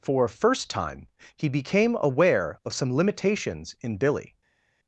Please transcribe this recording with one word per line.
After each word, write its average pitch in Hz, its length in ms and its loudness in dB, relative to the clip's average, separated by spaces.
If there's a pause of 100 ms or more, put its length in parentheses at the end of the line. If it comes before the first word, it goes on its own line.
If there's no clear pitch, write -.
For 131 260 2
first 226 420 0
time 73 380 -8 (280)
he 156 140 -4
became 202 520 0
aware 131 640 2
of 120 80 -8
some 127 220 -2
limitations 175 840 -2
in 110 160 -6
Billy. 131 380 -2 (520)